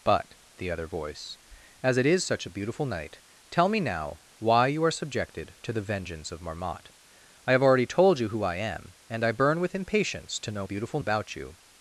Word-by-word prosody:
"But," - - +2 0.3
the 90 -1 -5
other 85 -1 -5
voice, - - -8 0.5
"as 130 -1 +3
it 130 +2 +4
is 180 +3 +5
such - - -2
a - - -8
beautiful 115 +9 -5
night, 80 - -7 0.3
tell 170 +1 +5
me 215 +2 +2
now 75 - -4 0.2
why 115 +3 +5
you 155 +3 0
are 165 - +4
subjected 135 - -5
to 120 - -5
the 110 - -2
vengeance 90 -7 -6
of 85 - -11
Marmotte. 85 +1 -8 0.5
I 130 - +1
have 130 0 +7
already 130 -2 +7
told 180 -1 +5
you 110 - 0
who 110 -2 -3
I 90 - -1
am, 105 -2 -6
and 115 0 -2
I 115 - +3
burn 140 +8 +3
with 180 +1 -2
impatience 190 +1 -1
to 115 - -7
know 100 -2 -6
beautiful 100 +9 -5
about 105 -6 -2
you." - - -12
115 Hz, 210 wpm, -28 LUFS, 100-150 Hz, 0.5 s, have